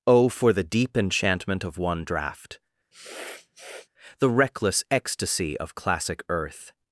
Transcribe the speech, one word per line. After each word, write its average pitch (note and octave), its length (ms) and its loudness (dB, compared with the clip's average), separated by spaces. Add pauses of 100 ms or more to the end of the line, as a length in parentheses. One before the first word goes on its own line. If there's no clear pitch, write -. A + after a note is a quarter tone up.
Oh, B2 220 8
for A#2 220 4
the F#2+ 120 2
deep A2+ 340 0
enchantment F#2+ 640 0
of E2+ 140 -8
one F2 260 -2
draught! D2+ 560 -6 (1600)
The C3+ 100 4
reckless A#2 640 2
ecstasy F#2 680 -2
of - 160 -10
classic E2+ 500 -4
earth! D#2+ 460 -8 (180)